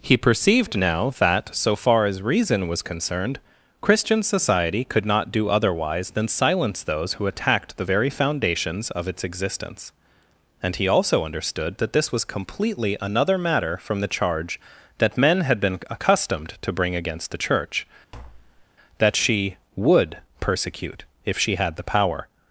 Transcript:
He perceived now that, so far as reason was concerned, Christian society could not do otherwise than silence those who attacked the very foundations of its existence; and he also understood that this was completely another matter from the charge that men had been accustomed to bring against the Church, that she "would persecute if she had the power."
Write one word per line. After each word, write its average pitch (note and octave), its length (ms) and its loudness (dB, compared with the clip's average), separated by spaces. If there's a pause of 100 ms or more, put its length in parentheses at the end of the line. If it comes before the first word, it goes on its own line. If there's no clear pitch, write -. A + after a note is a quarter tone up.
He C3 160 4
perceived F#3 600 4
now F#2 420 2
that, F2+ 360 2
so G#2+ 200 2
far A2+ 300 4
as F#2+ 180 -2
reason B2 440 0
was E2+ 140 -2
concerned, F2+ 580 -4 (420)
Christian A3 420 2
society G2 600 0
could G#2+ 220 0
not G#2 260 0
do G#2+ 180 0
otherwise F2+ 640 0
than G#2+ 160 0
silence C3+ 560 0
those D#2+ 300 -2
who G2+ 140 -2
attacked - 500 -2
the F#2+ 80 -4
very G2 260 2
foundations A2 800 -2
of F2+ 180 -4
its - 160 -6
existence; F#2 680 -8 (720)
and F2+ 140 -2
he F#2+ 100 0
also G2+ 380 2
understood D#2+ 540 -6
that A2+ 120 -2
this - 220 0
was A#2+ 100 -2
completely A2 800 -4
another A#2+ 360 2
matter B2 400 0
from G2+ 220 -4
the G2 80 0
charge E2 540 -2 (380)
that A2+ 180 2
men D#3+ 240 4
had C3 180 2
been F#2 220 0 (100)
accustomed G2+ 720 0
to - 100 -2
bring F2+ 240 0
against E2 380 -6
the - 40 -6
Church, - 480 -2 (1120)
that G#2+ 160 4
she G2 440 0 (180)
"would G#2+ 440 4 (200)
persecute - 640 -4 (220)
if G2 120 -2
she G2+ 180 0
had E2+ 200 -2
the E2 80 -10
power." F#2 460 0 (220)